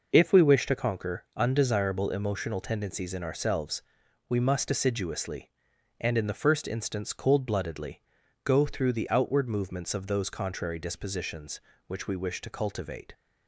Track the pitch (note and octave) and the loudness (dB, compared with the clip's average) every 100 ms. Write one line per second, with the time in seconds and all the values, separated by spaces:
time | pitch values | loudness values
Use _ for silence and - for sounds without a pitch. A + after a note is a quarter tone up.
0 | _ D3 - F#3+ D3+ C#3 - C3 A#2 F#2+ | _ 6 8 8 8 6 4 -2 -2 -4
1 | F2+ F2 _ - B2 C3+ C3 G#2+ G2 F#2 | -6 -6 _ -2 2 2 2 2 2 0
2 | G2 G2+ G#2 G2+ A#2 G2+ - A2 G2+ - | -2 0 -2 -2 -4 -6 -4 -4 -4 -6
3 | F2+ F#2 E2+ - A#2 F#2 D2+ - _ _ | -6 -4 -6 -2 0 0 -2 -8 _ _
4 | _ _ _ B2 B2 C3+ - C3 C3 A#2 | _ _ _ 0 2 0 0 0 0 0
5 | F2 D2+ - C#2+ - _ _ _ _ _ | -4 -4 -6 -8 -12 _ _ _ _ _
6 | A#2 A#2 G#2 - D3 D#3 - A2+ - G#2 | 0 0 0 0 2 2 -2 -4 -4 -6
7 | G#2 - C3 C#3+ B2+ G#2 E2+ D#2 D2 - | -6 -2 2 2 2 0 0 -6 -8 -10
8 | _ _ _ _ - C3+ D3 - C3 A#2 | _ _ _ _ 2 2 2 0 0 0
9 | - A#2 B2+ C#3 B2 G#2 F#2+ F2+ E2+ G2+ | 2 2 2 0 0 -2 -2 -4 -4 -4
10 | F#2+ G2+ F#2+ - G2 F#2 F2 E2 E2+ - | 0 -2 -2 -4 -6 -4 -4 -4 -6 -6
11 | G2+ G2 - D#2+ D2+ - _ _ _ F#2+ | -6 -4 -6 -8 -10 -12 _ _ _ -8
12 | - F#2+ F#2 - - - G#2+ - D#2+ B1+ | -4 -2 -2 -4 -10 -4 -4 -4 -8 -10
13 | - - _ _ | -12 -20 _ _